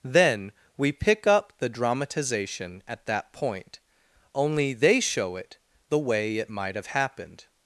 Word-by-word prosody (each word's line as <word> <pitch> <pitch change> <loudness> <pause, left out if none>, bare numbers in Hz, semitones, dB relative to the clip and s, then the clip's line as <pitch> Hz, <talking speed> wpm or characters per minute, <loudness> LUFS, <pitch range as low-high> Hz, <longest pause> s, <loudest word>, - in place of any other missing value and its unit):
Then 130 - +4 0.3
we 140 +1 +2
pick 215 +9 +2
up 205 0 +5
the 125 - -1
dramatization 120 - -3
at - - -10
that - - -3
point, - - -6 0.5
only 140 0 +1
they 210 - +6
show 95 - 0
it 90 - -13 0.3
the 150 - +3
way 110 -6 -1
it 110 - -4
might 100 -2 -6
have 105 -3 -7
happened. 135 -1 -4
130 Hz, 150 wpm, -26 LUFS, 105-150 Hz, 0.5 s, they